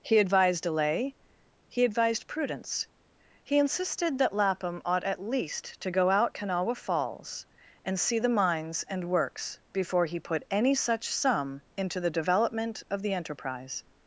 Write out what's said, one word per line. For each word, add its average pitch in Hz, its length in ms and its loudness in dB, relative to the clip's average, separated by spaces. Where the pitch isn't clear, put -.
He 220 140 4
advised 185 460 4
delay, 160 560 0
he - 160 0
advised 226 460 0
prudence; 202 580 -4
he 285 160 2
insisted 302 600 0
that 262 140 2
Lapham 190 520 0
ought 180 180 0
at 190 180 -4
least 208 600 -6
to 190 100 -4
go 180 180 4
out 202 280 2
Kanawha 196 460 -2
Falls, - 720 -4
and 190 140 -2
see 226 220 0
the 240 80 2
mines 170 600 0
and 180 220 -4
works - 480 -2
before 180 320 2
he 165 160 -4
put - 300 -2
any 233 220 2
such 233 360 -2
sum 143 540 -2
into 190 220 -2
the 175 120 0
development 214 760 0
of 196 140 -4
the 202 100 -2
enterprise. 135 720 -6